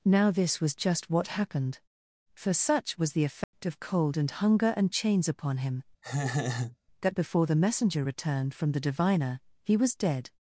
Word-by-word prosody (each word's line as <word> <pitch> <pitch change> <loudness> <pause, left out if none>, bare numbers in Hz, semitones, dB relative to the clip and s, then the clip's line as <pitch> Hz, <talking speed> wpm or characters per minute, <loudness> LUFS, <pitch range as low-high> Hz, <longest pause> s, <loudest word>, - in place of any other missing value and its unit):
Now 200 +1 +6
this 185 -4 +1
was 155 -3 +1
just 175 +1 -1
what 170 +1 +2
happened. 145 -10 -3 0.5
For 195 -2 -2
such 295 - +2
was 160 -3 0
the 155 - +2
effect 150 +5 -6
of 170 - -6
cold 160 -6 0
and 145 -3 0
hunger 215 - +3
and 195 -3 +2
chains 200 -6 +2
upon 140 -3 -3
him, 130 0 -4 1.2
that 190 +1 0
before 170 -2 +1
the 160 - +2
messenger 185 - +2
returned 135 0 -3
from 150 -2 -1
the 145 - -2
diviner, 145 -3 +1 0.2
he 210 +1 +3
was 255 +1 +2
dead. 145 - -2
165 Hz, 170 wpm, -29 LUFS, 145-195 Hz, 1.2 s, Now